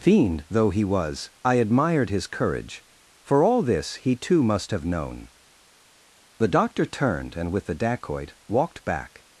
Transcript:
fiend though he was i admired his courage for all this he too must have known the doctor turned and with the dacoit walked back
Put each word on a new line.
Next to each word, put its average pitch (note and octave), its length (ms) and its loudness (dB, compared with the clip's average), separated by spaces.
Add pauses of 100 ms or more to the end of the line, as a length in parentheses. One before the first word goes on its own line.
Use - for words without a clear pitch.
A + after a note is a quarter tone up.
fiend A2+ 480 4
though A2 220 2
he G#2 120 0
was F2+ 460 -2 (160)
i B2+ 160 2
admired B2+ 480 2
his F#2+ 160 -2
courage C2+ 580 -4 (380)
for C#3+ 220 2
all A#3 180 4
this G#2 360 -2
he B2+ 180 0
too E3+ 260 2
must G#2+ 300 0
have F2+ 120 -4
known C2+ 460 -6 (1080)
the A2+ 80 2
doctor E3+ 400 0
turned D2 480 -4
and E2+ 160 -4
with F#2+ 160 -4
the E2+ 80 -4
dacoit D#2 580 -6 (140)
walked C3 360 -4
back D2 420 -8 (160)